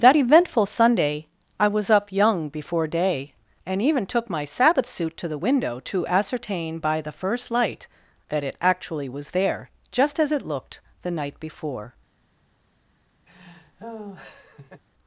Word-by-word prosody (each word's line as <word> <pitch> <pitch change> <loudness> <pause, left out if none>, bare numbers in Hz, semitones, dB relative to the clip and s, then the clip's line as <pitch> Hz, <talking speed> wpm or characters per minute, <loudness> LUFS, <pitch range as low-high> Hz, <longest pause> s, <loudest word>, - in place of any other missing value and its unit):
That 255 +5 +9
eventful 285 - +6
Sunday 195 -10 +2 0.3
I 210 - +6
was 210 0 -1
up 205 -1 +5
young 195 -5 +2
before 160 +2 -3
day, 165 -4 -1 0.3
and 190 +2 -2
even 270 -5 +2
took 235 +1 -2
my 155 -4 -2
Sabbath 255 - +3
suit 165 -2 -5
to 170 - -5
the 155 -2 -6
window 215 - 0
to 185 -3 -2
ascertain 185 -5 -1
by 155 0 0
the 150 -1 -8
first 235 +7 -3
light 240 +1 -1 0.4
that 150 -1 -2
it 135 - -6
actually 170 -5 0
was 145 +3 -9
there, 185 +2 -1 0.2
just 285 +4 +2
as 305 -1 +2
it 290 - -1
looked 145 -4 -7 0.2
the 180 - -4
night 145 -4 -5
before. 140 -7 -9
185 Hz, 145 wpm, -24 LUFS, 155-235 Hz, 0.4 s, That